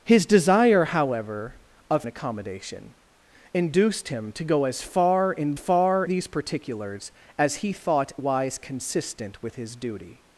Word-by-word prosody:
His 225 Hz, -5 st, +6 dB
desire, 200 Hz, 0 st, +6 dB
however, 120 Hz, -8 st, -3 dB, 0.3 s
of 155 Hz, -1 st, +1 dB
an 120 Hz, -, -9 dB
accommodation, 105 Hz, -6 st, -10 dB, 0.6 s
induced 190 Hz, +5 st, +1 dB
him 110 Hz, -2 st, -7 dB
to 170 Hz, -, -8 dB
go 155 Hz, -4 st, +2 dB
as 130 Hz, -1 st, -4 dB
far 185 Hz, +1 st, +2 dB
in 145 Hz, -3 st, -3 dB
far 185 Hz, +4 st, +2 dB
these 180 Hz, 0 st, -2 dB
particulars 110 Hz, -10 st, -7 dB, 0.3 s
as 145 Hz, -1 st, +2 dB
he 205 Hz, -2 st, -4 dB
thought 165 Hz, -8 st, -1 dB
wise 130 Hz, -2 st, -2 dB
consistent 125 Hz, -, -7 dB
with 115 Hz, -, -9 dB
his 120 Hz, -2 st, -11 dB
duty. 120 Hz, -5 st, -11 dB
145 Hz, 140 wpm, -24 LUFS, 120-185 Hz, 0.6 s, His